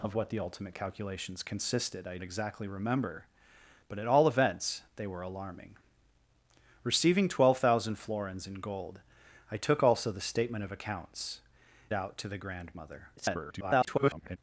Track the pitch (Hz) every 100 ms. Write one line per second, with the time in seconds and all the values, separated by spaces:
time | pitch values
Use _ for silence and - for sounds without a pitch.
0 | 208 107 104 110 90 - 98 - 95 -
1 | 101 95 - 90 - 101 - 123 - 95
2 | 92 90 92 92 107 - 101 98 110 131
3 | 104 78 - _ _ - - - _ 104
4 | 117 139 156 123 127 87 - - - -
5 | 104 90 92 95 98 87 95 101 _ _
6 | _ _ _ _ _ _ _ _ 120 -
7 | 165 180 185 - 131 127 127 117 104 104
8 | - 107 98 92 90 98 104 98 87 95
9 | _ - - - - 107 - 147 131 113
10 | 117 95 - - 117 113 101 98 - 95
11 | 80 - - - _ _ _ - _ 101
12 | 92 - 104 98 95 90 87 87 78 71
13 | - - - 87 76 - 95 135 - -
14 | 135 - - 92